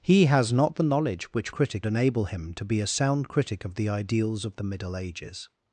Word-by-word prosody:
He 185 +1 +7
has 135 -6 +4
not 150 +6 +3
the 170 - +1
knowledge 145 - 0
which 115 -3 -4
critic 120 -8 -1
enable 115 +1 +2
him 85 -4 -8
to 100 - -8
be 110 0 0
a 105 - -3
sound 140 +5 +1
critic 115 -10 -2
of 95 -3 -9
the 110 +1 -2
ideals 105 +1 -1
of 105 -4 -7
the - - -7
Middle 95 -2 -6
Ages. 90 -2 -10
110 Hz, 220 wpm, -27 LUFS, 100-135 Hz, -, He